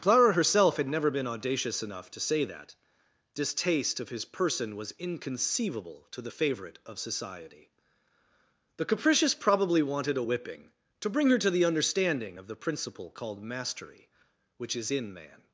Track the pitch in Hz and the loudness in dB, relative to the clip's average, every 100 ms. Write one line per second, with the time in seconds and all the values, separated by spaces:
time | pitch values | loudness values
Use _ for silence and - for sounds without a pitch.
0 | 185 240 240 170 151 208 185 151 135 156 | 6 8 8 6 4 6 6 4 0 2
1 | 151 135 127 117 127 131 123 - 104 95 | 2 2 -2 -2 -2 0 -2 -4 -6 -8
2 | - - - 156 120 78 73 - _ _ | -12 -8 -2 0 0 -6 -16 -20 _ _
3 | _ _ _ - 143 - 185 156 117 - | _ _ _ -6 -4 -2 0 0 0 -4
4 | 120 117 - - 175 - 113 104 107 - | -8 -8 -10 -2 -2 0 -4 -6 -10 -8
5 | 180 170 147 127 - - 220 117 85 73 | -8 -6 -6 -4 -2 -2 -2 -4 -8 -16
6 | _ - 117 - 151 113 90 - - 101 | _ -12 -10 -2 -2 -2 -8 -16 -16 -12
7 | 117 - 104 90 80 - _ _ _ _ | -8 -8 -8 -12 -16 -20 _ _ _ _
8 | _ _ _ _ _ _ _ - 160 214 | _ _ _ _ _ _ _ -6 -2 2
9 | 311 302 302 - - 196 190 170 143 139 | 4 4 2 2 2 4 4 4 2 0
10 | 139 131 117 123 - 78 73 _ _ _ | -2 -2 0 -2 -4 -14 -18 _ _ _
11 | 214 233 277 247 196 180 170 160 147 196 | -2 2 4 4 4 4 4 4 2 2
12 | 185 143 104 87 98 107 - 151 - - | 0 0 -4 -12 -14 -6 -6 -4 -8 -10
13 | 87 - 113 101 107 127 123 - 76 69 | -14 -8 -8 -8 -8 -8 -8 -10 -14 -20
14 | _ _ _ _ _ _ 120 120 107 139 | _ _ _ _ _ _ -6 -6 -2 -4
15 | 110 90 76 73 _ | -4 -12 -16 -20 _